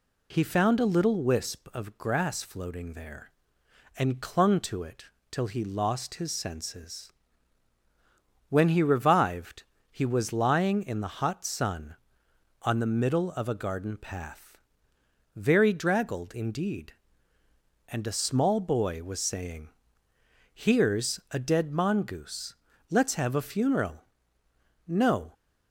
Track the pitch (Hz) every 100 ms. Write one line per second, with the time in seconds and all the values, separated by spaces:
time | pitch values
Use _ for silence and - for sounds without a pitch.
0 | _ _ _ - 156 180 202 233 233 175
1 | 208 208 127 120 - - - 127 104 _
2 | 113 131 180 - - 95 90 87 85 80
3 | 80 73 - _ _ _ _ _ _ -
4 | 131 131 - - 196 190 - 95 82 -
5 | - _ _ - 117 113 101 101 104 127
6 | - - 165 - - 80 - 90 82 -
7 | - _ _ _ _ _ _ _ _ _
8 | _ _ _ _ _ 143 165 165 151 135
9 | 139 180 104 87 85 - _ _ _ -
10 | 127 123 107 113 117 151 190 202 196 107
11 | 104 - 143 185 - - 110 85 76 -
12 | _ _ _ _ _ _ - 117 113 113
13 | 123 165 180 170 117 104 101 95 104 104
14 | - 92 82 - - - _ _ _ _
15 | _ _ _ 117 104 180 214 175 165 202
16 | 208 92 87 123 113 110 196 110 76 _
17 | _ _ _ _ _ _ _ _ - 117
18 | 107 - - 131 160 214 180 131 98 82
19 | 87 95 - 95 90 80 78 _ _ _
20 | _ _ _ _ _ - - 247 131 104
21 | 123 - _ 135 131 160 156 151 190 208
22 | - 85 71 - - - _ _ _ 196
23 | 262 - 123 139 - 196 254 233 95 78
24 | _ _ _ _ _ _ _ _ - 175
25 | 254 117 78 _ _ _ _